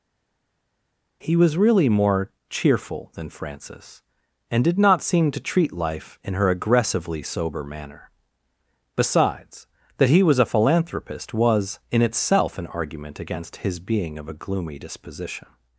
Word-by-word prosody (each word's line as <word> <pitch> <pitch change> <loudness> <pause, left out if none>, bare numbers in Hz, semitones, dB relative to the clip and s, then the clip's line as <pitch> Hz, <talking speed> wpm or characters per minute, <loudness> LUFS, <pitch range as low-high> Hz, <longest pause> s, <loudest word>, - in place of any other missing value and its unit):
He 165 - 0
was 170 -2 +4
really 200 - +5
more 100 -2 +2 0.2
cheerful - - -1
than - - -10
Frances, 70 -2 -13 0.5
and 120 +1 +2
did 175 +4 +1
not 195 -3 +6
seem 170 -4 +2
to 145 +1 -6
treat 175 -5 0
life 80 -2 -6
in 95 - -5
her 95 0 +2
aggressively 90 -6 0
sober 80 +1 -5
manner. 75 0 -13 0.9
Besides, - - 0 0.3
that 130 - +4
he 180 +6 +6
was 145 -7 +4
a 125 - +6
philanthropist 150 +13 0
was 110 -4 +1
in 120 -1 +3
itself 120 - +2
an 85 - -6
argument 75 -3 -8
against 80 0 -8
his 95 -4 -4
being 90 -5 -4
of 75 0 -12
a 80 - -8
gloomy 80 -3 -7
disposition. - - -10
105 Hz, 140 wpm, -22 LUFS, -, 0.9 s, not